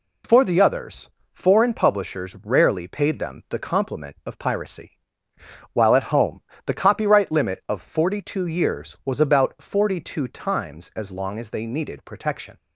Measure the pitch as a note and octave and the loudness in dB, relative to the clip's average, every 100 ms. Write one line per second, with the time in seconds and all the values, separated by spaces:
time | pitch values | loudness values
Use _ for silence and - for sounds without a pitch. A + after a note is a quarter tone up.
0 | _ _ - A#3+ A3+ F3 F3+ E2+ B1 - | _ _ 4 4 6 4 4 2 -8 -12
1 | - _ _ _ F#3 G#3 A#3+ A3+ D#3 B2 | -14 _ _ _ 4 4 4 2 0 2
2 | F#2 F#2+ F#2 G2 G#2 C3 D#3+ F#2+ E2+ - | -6 -8 -8 -10 0 4 4 0 -8 -2
3 | D3 C3+ D#2 C2+ _ A#2 - F3+ G#3 F2+ | -2 -2 -8 -10 _ -8 -2 -2 -2 -8
4 | C#2+ - - - C3+ G#2 D#2 - B1 _ | -10 -12 -16 -6 -4 -4 -6 -12 -16 _
5 | _ _ _ _ - - - A#2+ A2 B2+ | _ _ _ _ -20 -20 -6 2 4 4
6 | - D3 F#2+ D#2+ _ - - C3 D3+ D#3 | 4 2 2 -2 _ -10 -6 0 2 2
7 | G#3+ G#3 G3 D#3 A2 F#2+ - G#2 - - | 4 4 4 0 0 -4 -4 -6 -4 -2
8 | F3 C#3 - G3 F3+ E3 C#3 D2+ - - | 0 -2 -6 -6 -4 0 -2 -2 -10 -10
9 | - B2 C#3+ C#3 C3 - - G3 G#3 F#3 | -6 0 4 4 2 -4 -4 -2 0 -2
10 | - - C3 - - E3+ F2 D2+ - - | -6 -6 -6 -6 -4 -4 -6 -12 -10 -10
11 | F#2+ F#2 F#2+ G#2+ A2+ A2 A2+ C3+ C#3+ D3+ | -8 -6 -6 -6 -8 -8 -6 -6 -6 -10
12 | - G#2+ D3+ - - G#2+ _ | -14 -8 -6 -8 -14 -20 _